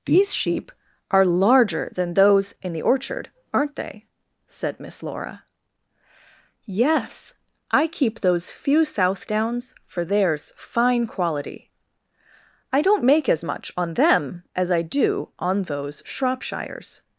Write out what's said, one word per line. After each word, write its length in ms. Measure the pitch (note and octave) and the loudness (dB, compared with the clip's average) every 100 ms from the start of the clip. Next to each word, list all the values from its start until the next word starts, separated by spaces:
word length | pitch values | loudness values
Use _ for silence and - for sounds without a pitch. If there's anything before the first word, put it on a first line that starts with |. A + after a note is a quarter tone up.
"These 280 | - D#4+ G4+ | 4 4 4
sheep 380 | - - - - _ _ _ _ | 0 -2 -4 -6 _ _ _ _
are 140 | G3 | 4
larger 640 | F#3 F3 F#3+ C4 A3 D#3+ B2+ | 4 4 4 6 4 0 -4
than 200 | - F3 | -4 0
those 420 | F3 G3+ G3 G3 - | 4 6 4 2 -8
in 120 | F#3 | -6
the 100 | E3 | -2
orchard, 480 | - C4+ - - - _ _ | 0 0 -2 -8 -8 _ _
aren't 220 | A3 D4 | -2 -2
they?" 320 | - - G#3 _ _ _ _ _ | -4 -10 -10 _ _ _ _ _
said 320 | - D#3 - | -4 -4 -6
Miss 240 | - - | -10 -8
Laura. 420 | D#3 - - G3+ _ _ _ _ _ _ _ _ _ _ _ _ | -6 -6 -8 -12 _ _ _ _ _ _ _ _ _ _ _ _
"Yes; 720 | - F#3 C4+ D#4+ G#3+ - - _ _ _ _ | -8 0 2 2 -2 -8 -8 _ _ _ _
I 160 | B3 D#4+ | 0 0
keep 340 | - A#3+ A3+ | 0 -2 2
those 300 | F#3 F3 - | 0 2 -2
few 340 | - - D4+ | -6 0 2
Southdowns 920 | D#4 - F#3 G3 - G#3+ A3+ A#3+ - - | 2 0 0 -2 -4 -2 -2 -4 -8 -12
for 200 | _ - | _ -6
theirs 480 | E3 G#3 F#3 D3+ - - | 0 2 2 0 -6 -14
fine 500 | - A#3 B3 B3 A#3 | -4 0 2 2 -2
quality. 640 | - F3 D3 C#3 - _ _ _ _ _ _ _ _ _ _ _ | -2 -2 -2 -6 -12 _ _ _ _ _ _ _ _ _ _ _
I 100 | - | 0
don't 240 | F#4 G4+ | 2 4
make 260 | A#3+ D#4 D4 | 4 4 2
as 160 | D#3+ | 0
much 280 | E3 - - - | -2 -6 -6 -6
on 180 | E3+ | -4
them 480 | E3 D#4+ G3 C#3 F3 _ | 0 2 2 -2 -10 _
as 160 | - F3+ | -4 0
I 120 | E3+ | 0
do 480 | E3 C#4 G3 F#2+ D3+ _ | 0 0 2 0 -6 _
on 240 | F3 G3+ | -2 -2
those 400 | F3+ C#3+ C#3+ D3 | -2 -4 -6 -10
Shropshires. 1000 | - - B3+ B3+ - - - - - - _ | -8 -2 -2 -2 -6 -8 -8 -10 -12 -14 _